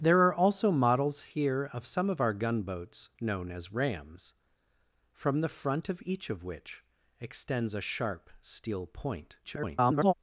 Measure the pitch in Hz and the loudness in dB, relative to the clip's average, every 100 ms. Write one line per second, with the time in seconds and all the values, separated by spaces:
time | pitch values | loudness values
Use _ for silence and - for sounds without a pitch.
0 | 156 180 180 175 190 202 214 151 120 127 | 6 6 6 6 4 4 2 4 6 4
1 | 143 143 - 156 143 131 139 123 - - | 2 -2 -8 -2 0 0 -4 -8 -4 -2
2 | 196 156 120 101 113 117 95 90 87 - | -2 2 0 2 0 0 -2 -6 -8 -12
3 | - _ 113 98 90 90 87 110 139 87 | -14 _ -4 -2 -4 -8 -6 -2 -2 -2
4 | 76 80 - _ _ _ _ _ _ _ | -10 -16 -18 _ _ _ _ _ _ _
5 | _ _ 151 139 160 - 139 143 - 180 | _ _ 0 0 -2 -4 -2 -2 -4 -8
6 | 180 185 - 92 87 80 - - _ _ | -6 -6 -4 -6 -6 -10 -12 -18 _ _
7 | _ _ 120 - - 127 113 101 - - | _ _ -12 -10 -4 -2 0 -4 -6 -2
8 | 113 87 - - - - 113 98 90 - | -2 -4 -10 -18 -14 -10 -6 -6 -6 -8
9 | 143 90 - - - - 98 - 123 147 | -6 -6 -10 -20 -12 -8 -4 2 2 6
10 | 202 - | 4 4